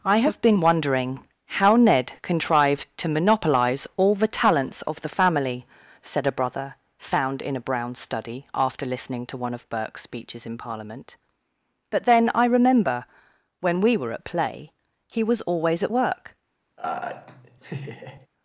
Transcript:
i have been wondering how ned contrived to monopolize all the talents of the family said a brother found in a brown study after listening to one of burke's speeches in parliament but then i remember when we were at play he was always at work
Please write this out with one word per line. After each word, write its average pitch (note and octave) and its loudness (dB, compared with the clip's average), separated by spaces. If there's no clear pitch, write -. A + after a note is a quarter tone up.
i G3+ 2
have A3+ 0
been G#3+ 4
wondering C#3 2
how G3+ 4
ned F#3+ 6
contrived D3 2
to E3 -2
monopolize D3+ 2
all G3 4
the G#3+ 0
talents D3+ 0
of - -6
the D#3 -8
family C#3 0
said - -4
a C#3 2
brother C3+ -6
found C3+ -2
in C#3 -6
a B2 -6
brown B2 -4
study A#2+ -8
after C3+ -2
listening B2 -6
to C3 -10
one B2 -6
of - -12
burke's - -6
speeches - -14
in A#2 -10
parliament A2 -14
but G3 -2
then A#3 6
i A#3+ 2
remember A#3+ 2
when F3+ 0
we A3+ 4
were A#2 -4
at - -10
play D3 -6
he A3+ -2
was A3 0
always E3 0
at - -2
work A3+ -4